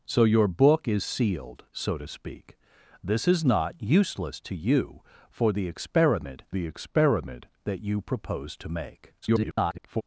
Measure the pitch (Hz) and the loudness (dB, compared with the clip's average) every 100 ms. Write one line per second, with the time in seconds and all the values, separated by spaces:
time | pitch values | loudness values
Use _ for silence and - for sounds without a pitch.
0 | - - 113 110 104 87 139 156 120 104 | -2 2 4 4 2 4 4 4 0 -2
1 | - - 113 82 64 62 _ - - 78 | -2 -2 0 0 -8 -16 _ -8 -6 -4
2 | - - - - - - _ _ _ - | -6 -12 -12 -14 -18 -20 _ _ _ -12
3 | - 110 - 180 156 98 82 - 104 170 | -2 0 2 2 4 2 0 -6 2 2
4 | 202 - 78 - - 90 95 139 85 78 | 2 -2 -6 -8 -10 -4 2 2 0 -10
5 | _ - - - 113 101 90 - - 165 | _ -20 -20 0 0 2 -4 -6 -2 2
6 | 160 95 69 65 _ 95 82 - - 151 | 4 2 -2 -12 _ -4 -4 -8 -4 2
7 | 151 101 65 87 - _ - 98 104 104 | 2 2 -2 -14 -18 _ -8 -6 -2 -4
8 | - 123 - 80 73 - - 85 69 - | -2 -6 -4 -6 -8 -12 -8 -6 -8 -14
9 | - _ - 110 104 - 87 - _ 113 | -20 _ -2 0 0 -2 -4 -4 _ -8